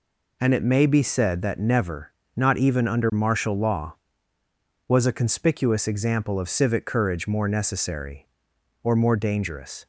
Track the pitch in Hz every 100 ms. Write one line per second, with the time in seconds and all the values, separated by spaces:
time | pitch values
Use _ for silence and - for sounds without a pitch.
0 | _ _ _ _ 127 120 104 131 147 143
1 | 135 - 104 87 101 - 110 123 90 73
2 | - _ _ - 131 - 135 127 117 117
3 | 113 107 107 110 110 101 110 90 76 -
4 | _ _ _ _ _ _ _ _ - 127
5 | 123 - 117 - - - 127 110 - 104
6 | 113 113 107 98 92 - 131 113 - 123
7 | 101 87 - 107 104 104 101 95 - 78
8 | 69 71 _ _ _ _ _ _ 117 117
9 | 117 113 110 104 95 71 65 -